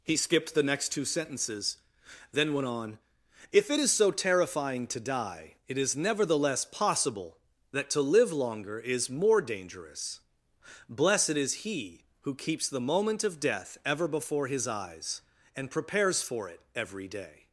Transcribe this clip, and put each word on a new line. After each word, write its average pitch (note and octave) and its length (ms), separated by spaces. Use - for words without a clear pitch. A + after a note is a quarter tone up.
He D#3+ 140
skipped - 360
the D3+ 100
next C#3 260
two C#3+ 160
sentences, A#2+ 720
then D3+ 220
went C#3 140
on: A2+ 320
"If G3+ 180
it D4 120
is C#4 120
so G3+ 220
terrifying C#3+ 760
to - 120
die, G#2 560
it C3 100
is C3+ 200
nevertheless D#3 680
possible C3+ 760
that C#3 180
to D3 100
live F3+ 320
longer A2 460
is B2 320
more G3+ 300
dangerous. F#2 800
Blessed D#3 480
is C#3 280
he A#2 400
who C#3 140
keeps D#3 340
the B2+ 200
moment G#3 360
of F3 160
death A2+ 440
ever D3 220
before D3 400
his B2+ 220
eyes F#2 540
and C3+ 140
prepares F#3 520
for A2 260
it E2+ 120
every F#2+ 340
day." F#2 440